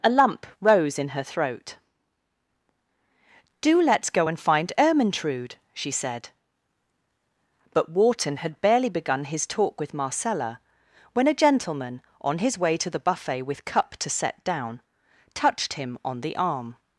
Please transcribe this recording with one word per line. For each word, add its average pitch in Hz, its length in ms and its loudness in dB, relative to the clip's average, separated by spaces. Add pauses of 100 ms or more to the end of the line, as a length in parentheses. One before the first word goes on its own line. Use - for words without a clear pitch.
A 226 60 6
lump 247 380 4 (120)
rose 190 380 4
in 143 120 -2
her 135 140 -4
throat. - 540 -6 (1800)
"Do 330 200 4
let's 277 280 2
go 165 200 2
and 160 120 -4
find 160 380 2
Ermyntrude!" 202 800 2 (180)
she - 180 -8
said. 123 380 -6 (1400)
But - 180 0
Wharton 180 480 0
had 160 240 -8
barely 240 280 4
begun 151 360 -2
his 151 220 -6
talk - 340 -2
with 151 140 -6
Marcella 135 680 -4 (540)
when 262 160 4
a 302 40 2
gentleman, 156 680 0 (200)
on 151 180 -2
his 233 200 -2
way 165 180 2
to 170 140 -6
the 156 80 -6
buffet 139 440 -2
with 139 200 -8
cup - 340 -2
to - 120 -8
set - 340 -4
down, 123 380 -4 (520)
touched - 420 -2
him 127 280 -8
on 127 180 -6
the 120 140 -6
arm. 131 400 -4 (240)